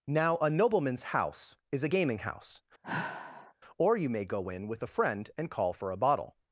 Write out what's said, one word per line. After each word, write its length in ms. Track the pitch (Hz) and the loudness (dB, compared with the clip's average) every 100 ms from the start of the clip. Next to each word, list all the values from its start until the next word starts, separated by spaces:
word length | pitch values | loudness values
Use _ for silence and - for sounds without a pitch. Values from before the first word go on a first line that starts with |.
| - | 0
Now, 320 | 151 165 170 | 2 2 4
a 80 | 156 | 4
nobleman's 540 | 156 208 202 139 123 | 4 4 4 2 -2
house 560 | - 143 80 - - - _ | 0 0 0 -4 -14 -16 _
is 120 | 139 | -2
a 40 | 147 | 0
gaming 340 | 190 160 110 | 2 2 0
house, 420 | 107 - - - _ - - 170 - - - - - _ - - | -6 -8 -14 -20 _ -18 -8 -6 -6 -8 -14 -18 -20 _ -20 2
or 180 | 175 | 4
you 140 | 233 143 | 4 2
may 160 | 110 | 0
go 240 | 98 104 92 | -2 -4 -4
in 180 | 92 104 | -6 -6
with 160 | 113 | -6
a 40 | 120 | -4
friend 440 | - 202 101 107 - | 0 0 0 -6 -8
and 120 | 160 | -6
call 220 | - 90 | -2 -2
for 200 | 87 98 | -2 -6
a 60 | 95 | 0
bottle." 380 | 127 127 62 _ _ | 2 2 -2 _ _